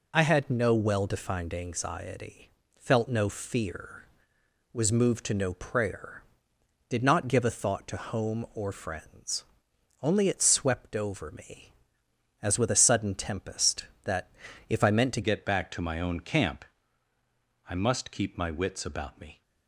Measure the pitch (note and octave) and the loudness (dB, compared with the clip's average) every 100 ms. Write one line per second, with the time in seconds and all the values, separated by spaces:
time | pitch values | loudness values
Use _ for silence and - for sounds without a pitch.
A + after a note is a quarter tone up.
0 | _ D#3 D#3 D3+ - A#2 A#2+ A#2 G#2+ G2+ | _ 2 4 4 2 2 4 4 4 2
1 | G2 F#2+ - F#2 E2+ F2 F2 F2 E2+ E2+ | 0 -2 -4 -4 -4 -6 -6 -6 -6 -8
2 | F#2 F2+ G2+ - - _ _ _ - B2 | -10 -12 -14 -16 -20 _ _ _ 2 2
3 | A2+ A#2 G#2 - - B2+ G2+ - - - | 4 2 2 0 -2 -2 -2 -6 -14 -18
4 | - _ _ _ _ _ _ B2 G#2+ A#2 | -20 _ _ _ _ _ _ -2 2 4
5 | B2 A2+ - G#2 F#2+ F2+ - B2 A2 - | 4 2 -2 -2 -2 -4 -4 -2 -2 -4
6 | - - - _ _ _ _ _ _ A#2+ | -14 -18 -20 _ _ _ _ _ _ 0
7 | C3+ E3+ B2+ B2+ A2+ - G#2+ G2 - A2 | 4 2 4 2 2 -2 -2 -2 -6 -10
8 | - A2+ A2 A2+ A#2 - G2+ - - D#2 | -6 -4 -4 -4 -8 -6 -8 -6 -10 -12
9 | - - - - - _ _ _ _ _ | -14 -18 -8 -8 -8 _ _ _ _ _
10 | C3+ G3+ G3 - - - C3+ A#2+ - G#2+ | 0 2 2 2 4 4 2 0 -4 -4
11 | G#2 G2 D2+ - - - - _ _ _ | -4 -6 -10 -14 -18 -20 -20 _ _ _
12 | _ _ _ _ G#2 G#2 A2 G2+ - A#2 | _ _ _ _ -2 2 2 6 6 6
13 | G#2 F#2+ - G2+ - - - - - _ | 2 -4 -6 -8 -10 0 0 0 -14 _
14 | - F#2 - _ - - _ A2 G#2+ G#2+ | -4 -4 -4 _ -20 -20 _ 4 4 6
15 | C3 A#2 G#2 G2 - G2 - - E2+ D#2+ | 2 0 -2 -2 0 -2 -2 -6 -4 -2
16 | F2 E2+ - D#3 F#2+ C#2+ - _ _ _ | -2 -4 -2 0 0 -4 -18 _ _ _
17 | _ _ _ _ _ _ - F2+ G#2+ B2+ | _ _ _ _ _ _ -8 -2 0 0
18 | - - G2 - E2+ D#2 F#2 - - C#2+ | -6 -6 -6 -2 -6 -2 -4 -4 -8 -8
19 | C#2+ - - - _ _ | -10 -14 -20 -20 _ _